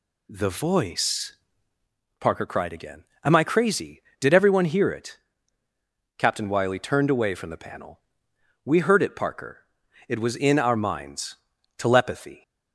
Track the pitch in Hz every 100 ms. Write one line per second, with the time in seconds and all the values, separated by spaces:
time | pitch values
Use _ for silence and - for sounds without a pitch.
0 | _ _ _ 95 101 90 156 190 98 80
1 | - - - _ _ _ _ _ _ _
2 | _ _ 117 98 107 101 87 82 73 76
3 | _ _ - 165 156 226 233 - 78 76
4 | _ _ 135 180 202 190 175 185 151 73
5 | - - _ _ _ _ _ _ _ _
6 | _ - 120 - 104 101 95 95 - 143
7 | 143 131 107 92 85 80 - - - -
8 | _ _ _ _ _ _ - 170 160 196
9 | 131 - 90 - 120 - _ _ _ _
10 | - 113 117 117 139 147 120 117 104 78
11 | 71 71 - - _ _ _ - 117 123
12 | - 90 - 69 _ _ _